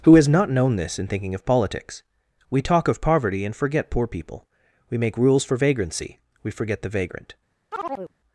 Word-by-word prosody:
Who 160 0 +12
has 160 -3 +8
not 175 +8 +4
known 130 -3 +2
this 80 -3 -5
in 95 - -5
thinking 95 -1 -5
of 95 - -11
politics? 125 -1 -1 0.5
We 135 +1 0
talk 170 -2 +2
of - - 0
poverty 125 - +1
and 105 +2 -6
forget 145 +3 -2
poor 120 -1 -1
people; 85 -8 -12 0.4
we 120 - -3
make 115 -2 -1
rules 135 +3 +4
for 135 - -1
vagrancy 120 - -1 0.2
we 110 - -6
forget 110 -1 -5
the - - -7
vagrant. 100 - -6
120 Hz, 185 wpm, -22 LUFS, 100-145 Hz, 0.5 s, Who